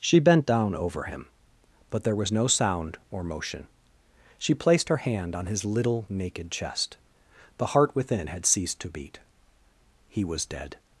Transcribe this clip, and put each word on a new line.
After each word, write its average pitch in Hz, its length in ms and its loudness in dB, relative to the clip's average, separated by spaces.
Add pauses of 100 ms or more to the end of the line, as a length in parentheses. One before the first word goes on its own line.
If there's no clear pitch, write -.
She - 160 6
bent 160 280 6
down 110 260 2
over 82 300 -4
him; 73 240 -10 (640)
but 113 120 -4
there 110 120 2
was 101 160 0
no 110 160 2
sound 90 500 0 (140)
or 92 120 -8
motion: - 440 -8 (720)
she - 160 2
placed 165 340 4
her 160 80 2
hand 95 380 -2
on 90 100 -6
his 98 180 -4
little, 117 460 -2
naked 90 400 -6
chest; - 480 -6 (600)
the - 100 -2
heart 143 280 4
within 120 320 -2
had 87 200 -4
ceased - 320 0
to 90 100 -10
beat: 76 300 -14 (920)
he 101 160 -2
was 82 220 -4
dead! - 300 -12 (240)